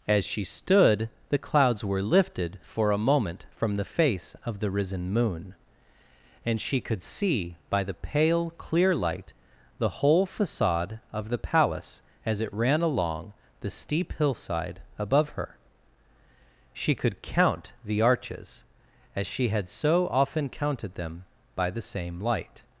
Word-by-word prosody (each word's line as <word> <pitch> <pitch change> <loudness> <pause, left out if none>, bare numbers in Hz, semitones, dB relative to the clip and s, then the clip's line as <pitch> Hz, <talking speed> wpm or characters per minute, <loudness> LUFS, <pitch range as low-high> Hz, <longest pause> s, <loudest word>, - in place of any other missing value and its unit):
As 105 -2 +3
she 105 - -2
stood 110 - +4 0.2
the 145 - +3
clouds 130 -6 +2
were 100 -1 -1
lifted 100 - +1
for 105 +2 -1
a 100 - +2
moment 110 - +1
from 105 -3 -2
the 100 0 -2
face 130 - 0
of 110 -4 -5
the 105 -2 -2
risen 95 -2 -3
moon, 100 -4 -1 0.9
and 115 -1 0
she 130 +3 0
could 105 -6 -4
see 105 - +3
by 100 0 +1
the 95 0 -6
pale 165 - +1
clear 175 +2 +2
light 85 - -3 0.4
the - - -2
whole 160 +7 +5
facade 110 - +1
of 105 0 -5
the 120 - 0
palace - - 0 0.2
as 110 -1 0
it 110 - -4
ran 125 +9 +2
along 95 - -1 0.3
the - - -4
steep 160 +5 +1
hillside 120 - -1 0.2
above 140 +9 +2
her. - - -8 1.1
She - - +1
could - - -2
count - - +1
the 105 +1 -1
arches, 125 +2 0 0.5
as 100 -2 -2
she 125 +4 0
had 105 -4 -2
so 170 - +3
often 140 +1 +1
counted 130 -10 -4
them 85 +1 -8 0.3
by 90 -1 0
the 115 +6 -6
same 85 -4 0
light. 110 -4 -3
110 Hz, 150 wpm, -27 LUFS, 95-145 Hz, 1.1 s, whole